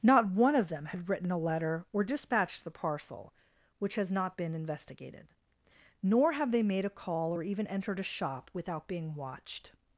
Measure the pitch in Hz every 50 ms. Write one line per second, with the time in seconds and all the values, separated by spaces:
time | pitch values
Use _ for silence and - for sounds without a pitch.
0 | - 226 269 247 226 196 180 208 240 269 302 269 196 160 165 143 147 151 - 175
1 | 175 180 202 - 180 175 180 170 160 165 160 165 165 160 160 165 175 _ - 202
2 | 202 190 277 285 - _ 247 220 185 - - - - 165 - - - 160 151 147
3 | - - 123 - 101 - _ _ _ _ _ _ _ _ _ _ 202 196 - 220
4 | 196 175 190 190 185 185 - - 175 165 165 160 160 156 151 147 - - - -
5 | 135 131 - - 160 - _ _ _ _ _ _ _ _ _ - - - _ _
6 | - 190 220 240 285 330 302 285 302 247 226 240 220 208 190 190 190 202 - -
7 | - 190 170 165 165 165 170 170 156 190 202 196 214 - 190 196 190 - 190 185
8 | 190 - - - 185 143 135 127 - - - 185 170 - 165 156 - - 180 170
9 | 160 160 151 147 139 131 127 - _ - - - - - _ _ _ _ _